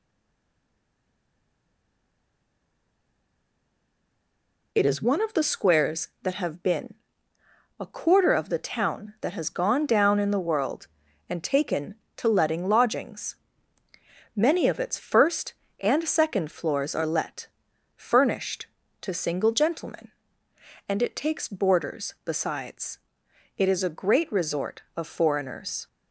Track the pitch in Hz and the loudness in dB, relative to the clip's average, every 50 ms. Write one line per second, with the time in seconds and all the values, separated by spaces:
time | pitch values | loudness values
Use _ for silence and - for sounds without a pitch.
0 | _ _ _ _ _ _ _ _ _ _ _ _ _ _ _ _ _ _ _ _ | _ _ _ _ _ _ _ _ _ _ _ _ _ _ _ _ _ _ _ _
1 | _ _ _ _ _ _ _ _ _ _ _ _ _ _ _ _ _ _ _ _ | _ _ _ _ _ _ _ _ _ _ _ _ _ _ _ _ _ _ _ _
2 | _ _ _ _ _ _ _ _ _ _ _ _ _ _ _ _ _ _ _ _ | _ _ _ _ _ _ _ _ _ _ _ _ _ _ _ _ _ _ _ _
3 | _ _ _ _ _ _ _ _ _ _ _ _ _ _ _ _ _ _ _ _ | _ _ _ _ _ _ _ _ _ _ _ _ _ _ _ _ _ _ _ _
4 | _ _ _ _ _ _ _ _ _ _ _ _ _ _ _ 151 147 139 - - | _ _ _ _ _ _ _ _ _ _ _ _ _ _ _ 2 2 2 0 0
5 | - 233 269 359 440 427 - 330 294 - - - - 185 170 156 147 143 160 - | 0 0 0 0 -2 -2 0 -2 -2 -2 -4 0 2 4 4 4 2 0 -2 -6
6 | - - _ _ - 185 185 - 196 170 156 180 _ 185 175 147 - - - _ | -10 -12 _ _ -6 -6 -4 -2 -4 -4 -6 -2 _ 0 0 0 -4 -10 -18 _
7 | _ _ _ _ _ _ _ _ _ _ _ _ _ _ _ _ 185 - - - | _ _ _ _ _ _ _ _ _ _ _ _ _ _ _ _ -12 -12 -12 -2
8 | - 320 359 392 370 320 170 147 156 196 175 160 - - - 240 208 170 135 - | 2 4 4 6 6 4 2 2 0 -2 -4 -4 -4 -6 -4 -2 -2 -2 -2 -4
9 | 190 208 - _ - 165 180 196 156 - _ - 175 196 240 294 311 277 233 208 | -10 -16 -12 _ -8 -6 -6 -6 -8 -6 _ 0 0 2 2 0 2 2 2 4
10 | 202 202 208 208 202 202 202 196 175 170 160 143 135 - - - - _ _ _ | 4 4 4 2 2 0 0 0 0 0 0 0 0 -2 -6 -10 -12 _ _ _
11 | _ _ _ _ _ _ 175 170 - - - 285 302 - 185 143 143 185 196 _ | _ _ _ _ _ _ -6 -6 -2 2 2 2 2 2 -2 -4 -4 -6 -12 _
12 | _ _ _ - - 233 220 190 160 - 160 170 180 190 208 233 247 220 - 139 | _ _ _ -2 0 2 4 4 2 2 0 -2 0 2 4 4 4 2 0 -6
13 | 101 - - - - - - _ _ _ _ _ _ _ _ _ _ _ - _ | -8 -10 -14 -12 -12 -14 -14 _ _ _ _ _ _ _ _ _ _ _ -20 _
14 | _ _ - - - _ _ 208 202 262 339 359 320 202 160 - 110 - - - | _ _ -20 -20 -20 _ _ 2 4 4 4 4 2 2 2 0 -4 -4 -4 -10
15 | - - - 220 277 339 339 - - - - _ _ _ _ _ - 202 262 330 | -6 4 6 6 6 6 2 -6 -10 -12 -14 _ _ _ _ _ 0 0 0 0
16 | 330 302 - - 311 311 - 214 160 147 - - - 160 143 139 139 - - - | 0 -2 2 2 2 2 2 -2 -2 -2 -8 -4 -2 0 0 0 -2 -2 -2 -2
17 | 160 156 165 165 - - _ - - _ _ _ _ _ _ _ _ _ _ _ | -2 0 0 -2 -2 -4 _ -18 -18 _ _ _ _ _ _ _ _ _ _ _
18 | - - - 247 277 240 139 107 - - - - - _ _ _ _ _ _ _ | -4 2 4 4 4 4 0 -4 -6 -10 -10 -10 -12 _ _ _ _ _ _ _
19 | - - 170 - - 175 170 180 202 220 226 226 294 330 330 - - - - - | -8 -6 -6 -4 -4 -2 -2 2 2 2 2 2 2 0 0 -4 -10 -12 -12 -14
20 | - - _ _ _ _ _ _ _ _ _ _ - - - - _ - 202 202 | -18 -20 _ _ _ _ _ _ _ _ _ _ -20 -20 -20 -18 _ -4 0 0
21 | 240 - _ - - 311 311 320 - - 208 - 202 190 185 170 156 131 - - | 0 -2 _ -4 -4 -4 -2 -2 -8 -10 -4 0 2 4 4 4 2 -4 -8 -10
22 | - - - _ _ - 156 - - 170 147 139 131 117 - - - - - _ | -12 -12 -14 _ _ -6 -6 -4 -4 -4 -4 -6 -8 -10 -12 -12 -12 -12 -12 _
23 | _ _ _ _ _ _ _ _ _ _ _ - 190 185 190 170 - 175 156 - | _ _ _ _ _ _ _ _ _ _ _ 0 2 2 2 2 0 -4 -4 -2
24 | - 185 226 302 339 - - 190 165 151 156 147 123 - - - - _ _ - | 0 2 2 2 2 0 -2 -2 -2 0 -2 -4 -4 -4 -8 -12 -20 _ _ -8
25 | 160 - - - 170 156 147 147 139 131 - - 196 - - - - _ _ _ | -8 -8 -2 2 2 2 2 0 -4 -6 -10 -10 -10 -10 -10 -10 -12 _ _ _
26 | _ _ | _ _